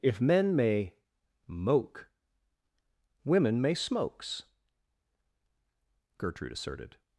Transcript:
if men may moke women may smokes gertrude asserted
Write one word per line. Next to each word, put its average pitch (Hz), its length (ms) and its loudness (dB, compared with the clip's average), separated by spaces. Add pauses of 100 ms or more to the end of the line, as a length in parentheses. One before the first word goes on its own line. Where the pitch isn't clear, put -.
if 117 180 0
men 180 360 2
may 107 420 0 (480)
moke 92 640 -2 (1160)
women 135 360 4
may 147 140 2
smokes - 680 -6 (1700)
gertrude 80 340 -6
asserted - 440 -10 (220)